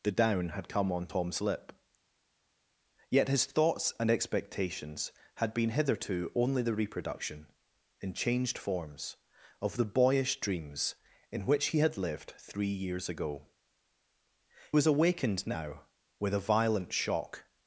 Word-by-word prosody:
The 105 - +2
down 100 -5 +3
had - - -8
come 100 -2 +1
on 90 0 -3
Tom's 90 0 -2
lip, - - -2 1.4
yet 135 +1 +5
his 135 -1 +4
thoughts 160 +2 +2
and 115 -1 +1
expectations 90 -8 -1 0.2
had 115 -1 -1
been 115 -1 +1
hitherto 105 - 0
only 125 +1 +2
the 115 -2 0
reproduction, 75 -8 -4 0.5
in 95 -1 -5
changed 125 +4 0
forms, 80 -7 -5 0.4
of - - -2
the 120 - +2
boyish 130 +4 +4
dreams 80 -8 -2 0.4
in 110 -5 -4
which 145 +1 +4
he 155 - +2
had 155 -5 +3
lived 85 -6 -5
three 100 0 -3
years 90 -2 -4
ago. 75 -3 -5 1.2
Was 150 +1 +5
awakened 150 - +3
now 75 -3 -5 0.3
with 100 -1 -1
a 100 - +2
violent 105 -2 +2
shock. - - -1
105 Hz, 135 wpm, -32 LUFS, 90-125 Hz, 1.4 s, yet